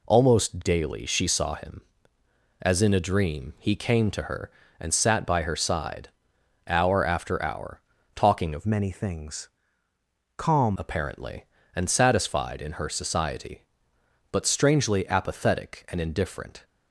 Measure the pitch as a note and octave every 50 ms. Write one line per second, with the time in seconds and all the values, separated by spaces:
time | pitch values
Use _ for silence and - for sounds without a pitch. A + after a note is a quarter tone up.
0 | _ - G#2 A#2 C3 C3 A#2+ G#2+ - - - F#2 - F2+ E2+ E2+ D#2 C2+ - G#1+
1 | - - - - F#2 F2 - - D2+ D2+ D2+ - - - - - _ _ _ _
2 | _ _ _ _ _ _ _ _ _ _ _ _ - F#2 F#2 F2 A2 G#2+ G2 F#2+
3 | E2 F2+ F#2 G2+ G2 E2+ D2+ C#2+ C2 C#2 - _ - G#2 G#2 - - - A#2+ A#2
4 | A2 G2+ - - - - - - - - _ _ _ _ _ _ - E2 - -
5 | - A#2 A2 G#2+ - - F2 F2 D#2+ E2+ D#2 - - - F2+ D#2+ - - - -
6 | - - _ _ _ _ _ _ _ _ _ _ _ - E2+ E2+ F2+ F#2 G2 G2
7 | - E2 E2+ E2 - - F#2+ - - D2 A1+ G1+ G1+ - - _ _ _ _ _
8 | _ _ _ - - G#2+ G2 - F2+ D#2+ D2 C#2+ - G#2+ A2 G#2 G2+ F#2+ F#2 -
9 | A2+ G2+ F2 D#2+ D2+ D2+ - - - _ _ _ _ _ _ _ _ _ _ _
10 | _ _ _ _ _ _ _ - - D#3+ D#3 D3 B2+ A2 G2 F2+ F2 - - E2+
11 | D2+ C2+ - - A#1+ A#1 - - _ _ _ _ _ _ _ - F#2 F2+ - -
12 | B2+ B2+ A#2 G2 - - - D2+ B1+ B1 B1+ B1+ C2+ D2+ E2 - D#2 D2 - -
13 | - - - F2 D#2+ D2 B1+ A#1 - - - - _ _ _ _ _ _ _ _
14 | _ _ _ _ _ _ - G2 - - - - D3 C#3+ D#3 D3 - - G#2 F#2+
15 | F2+ - G2 F#2+ - - - - - A2+ F#2 - - - - - - - - F2
16 | E2 D#2+ D#2 G2 F#2 - - - - - - - - _ _ _ _ _